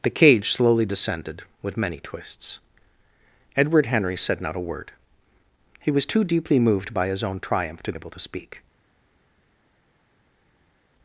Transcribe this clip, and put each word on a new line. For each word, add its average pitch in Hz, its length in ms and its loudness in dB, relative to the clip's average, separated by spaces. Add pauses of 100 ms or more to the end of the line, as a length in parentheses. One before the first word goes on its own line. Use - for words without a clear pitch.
The - 60 2
cage 120 420 6
slowly 117 360 2
descended, 85 560 -4 (180)
with 98 160 -6
many 87 220 -4
twists. - 600 -10 (960)
Edward 151 300 4
Henry 98 320 -2
said 90 240 -2
not 80 140 -6
a 90 140 -6
word. 76 240 -10 (880)
He - 120 -2
was 139 160 2
too 220 160 2
deeply 165 340 2
moved 107 340 2
by 95 160 0
his 98 160 -4
own 98 160 -4
triumph 87 440 -4
to - 100 -6
able - 180 -12
to - 100 -16
speak. - 420 -10 (2500)